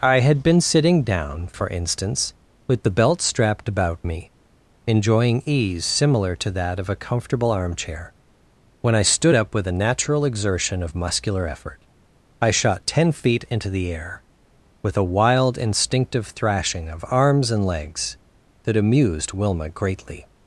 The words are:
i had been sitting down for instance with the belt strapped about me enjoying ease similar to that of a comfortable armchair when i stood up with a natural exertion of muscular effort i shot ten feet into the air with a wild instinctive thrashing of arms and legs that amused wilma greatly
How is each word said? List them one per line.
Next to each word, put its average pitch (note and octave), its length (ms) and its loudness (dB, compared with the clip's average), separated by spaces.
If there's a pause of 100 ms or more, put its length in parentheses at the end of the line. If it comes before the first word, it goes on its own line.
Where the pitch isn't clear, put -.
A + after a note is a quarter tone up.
i C3 180 4
had C#3 200 4
been E3+ 200 6
sitting D#3+ 420 4
down E2 420 -2
for - 220 -6
instance F#2+ 680 -4 (340)
with B2+ 140 0
the - 80 0
belt A#2 320 2
strapped - 480 -2
about F#2 340 -2
me E2+ 280 -6 (560)
enjoying A2+ 580 2
ease G#2 400 -2
similar A2 520 0
to - 120 -6
that F2+ 300 -4
of F#2+ 100 -6
a G2+ 60 -2
comfortable A#2+ 560 -2
armchair E2+ 600 -4 (680)
when A#2 140 2
i G#2+ 60 4
stood D#3+ 340 2
up A2+ 220 2
with G2+ 100 0
a F#2 60 -2
natural B2 520 0
exertion G2+ 600 -2
of D#2+ 100 -8
muscular F2 540 -4
effort - 340 -12 (580)
i A2+ 120 2
shot G2+ 340 0
ten D#3 260 2
feet A#2+ 340 0
into G#2 260 -4
the F#2 200 -2
air E2 320 -10 (600)
with G#2 140 0
a F#2+ 140 2
wild A#2+ 460 4
instinctive A#2+ 680 -2
thrashing F#2 640 -2
of D#2+ 200 -12
arms C3+ 400 2
and G#2 160 0
legs D#2 520 -6 (480)
that A2 120 0
amused G#2+ 560 2
wilma F#2+ 340 -2
greatly - 600 -6 (200)